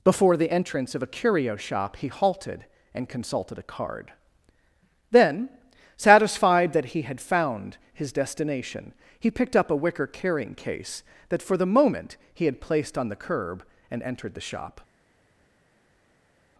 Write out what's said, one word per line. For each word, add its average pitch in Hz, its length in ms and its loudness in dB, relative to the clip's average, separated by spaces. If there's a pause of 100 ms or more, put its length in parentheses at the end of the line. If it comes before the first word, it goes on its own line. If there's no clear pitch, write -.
Before 185 320 6
the 160 160 0
entrance 165 440 -2
of 131 80 -4
a 123 40 -6
curio 147 480 0
shop 101 420 -4
he 147 100 -6
halted 127 580 -2 (280)
and 123 140 -8
consulted 110 520 -6
a - 100 -18
card. - 420 -10 (1000)
Then, 220 380 6 (460)
satisfied 185 800 6
that 151 120 2
he 151 180 -6
had 135 180 -8
found 120 560 -2 (160)
his 139 180 -8
destination, 139 840 -4 (260)
he 226 100 0
picked 240 260 -2
up 190 140 4
a 160 60 2
wicker 147 320 -2
carrying 147 480 -4
case - 480 -10 (260)
that 170 140 -2
for 185 160 0
the 180 80 0
moment 185 500 2 (160)
he 170 140 -2
had 131 160 -2
placed 151 340 -2
on 127 140 -4
the 101 60 -8
curb 95 500 -6 (260)
and 120 120 -6
entered 120 320 -10
the - 60 -12
shop. - 360 -12 (1800)